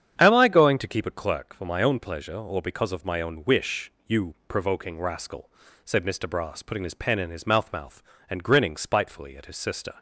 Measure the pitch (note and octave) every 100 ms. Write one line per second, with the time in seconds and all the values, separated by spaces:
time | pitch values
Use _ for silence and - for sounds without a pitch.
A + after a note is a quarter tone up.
0 | _ - F3+ A#3+ B3+ F3 D3 C3+ - A2
1 | - - G2+ D2+ - - F2+ F2 A#2+ C3
2 | G2+ D#2 C#2+ F2+ G#2 F#2 F2 - G2+ F2+
3 | F2+ E2+ E2 D#2+ D#2 B2 - - - _
4 | _ A2 F2 - _ G#2 F#2 F#2 F#2+ E2
5 | F2 E2 - - - _ - _ - A2
6 | F2+ F#2 F2 F2 D#2+ - - A2 F2+ -
7 | - G#2+ E2+ E2 A2 A2 - E2 C2+ -
8 | _ _ _ F2 E2+ C#3 F#2+ D2+ - G#2
9 | G2 - C#2+ C2+ - - - - - -